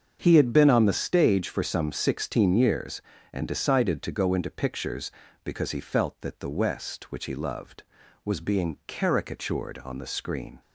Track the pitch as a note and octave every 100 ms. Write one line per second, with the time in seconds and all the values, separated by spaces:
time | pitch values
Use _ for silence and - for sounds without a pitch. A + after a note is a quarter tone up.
0 | _ _ F3 E3 B2+ C3 D3 A#2+ G#2+ F#2
1 | - F3 C#3 G2 - - F2 F2+ D2+ -
2 | - - - B2 F#2+ G2 B2+ D2+ - -
3 | _ - _ - C#2 - - C3 G#2+ D#2
4 | - D#2 F#2 F#2 E2 - C3+ - C#2+ B1
5 | - - - _ - D2+ D#2 C#2+ - B2
6 | E2 _ - - D2+ D2+ G#2+ C2+ - -
7 | - C2+ - C2 D2+ A1+ G1+ - _ _
8 | - _ - F2 E2 G2+ E2+ D2+ - -
9 | F#3 B2 - - - D2+ G#1+ - C2 C2
10 | C2 - - D2 A#1+ C2 _